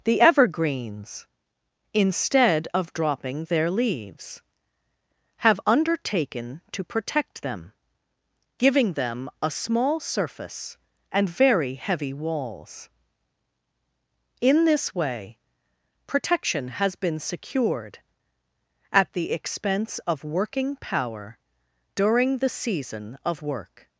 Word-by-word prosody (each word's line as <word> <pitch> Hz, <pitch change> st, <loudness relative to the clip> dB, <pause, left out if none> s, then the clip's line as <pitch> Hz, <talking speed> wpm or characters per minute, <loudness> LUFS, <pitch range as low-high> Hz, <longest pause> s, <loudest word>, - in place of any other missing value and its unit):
The 230 Hz, +1 st, +4 dB
evergreens, 150 Hz, -, +4 dB, 0.7 s
instead 195 Hz, -, +4 dB
of 180 Hz, -1 st, -2 dB
dropping 150 Hz, -1 st, -2 dB
their 165 Hz, -1 st, +1 dB
leaves, 180 Hz, -, -3 dB, 0.9 s
have 220 Hz, -4 st, +5 dB
undertaken 180 Hz, -, 0 dB
to 190 Hz, -, -5 dB
protect 225 Hz, -, -2 dB
them, -, -, -7 dB, 0.9 s
giving 260 Hz, -5 st, +5 dB
them 125 Hz, -1 st, -4 dB
a 155 Hz, -, +1 dB
small 245 Hz, -, 0 dB
surface -, -, -5 dB, 0.3 s
and 200 Hz, -2 st, +2 dB
very 170 Hz, -, +4 dB
heavy 145 Hz, -2 st, -3 dB
walls. 145 Hz, -, -7 dB, 1.5 s
In 295 Hz, +6 st, +6 dB
this 300 Hz, -2 st, +2 dB
way 120 Hz, -, -4 dB, 0.7 s
protection 280 Hz, -, 0 dB
has 195 Hz, +7 st, -1 dB
been 175 Hz, -5 st, -2 dB
secured 220 Hz, -, -3 dB, 0.9 s
at 195 Hz, -4 st, +5 dB
the 175 Hz, -2 st, -3 dB
expense 200 Hz, +5 st, -2 dB
of 160 Hz, -4 st, -2 dB
working 240 Hz, -, -2 dB
power 115 Hz, -, -5 dB, 0.6 s
during 245 Hz, +6 st, +3 dB
the 265 Hz, -1 st, +2 dB
season 130 Hz, -, -5 dB
of 170 Hz, -2 st, -3 dB
work. 135 Hz, -11 st, -8 dB
175 Hz, 100 wpm, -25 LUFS, -, 1.5 s, In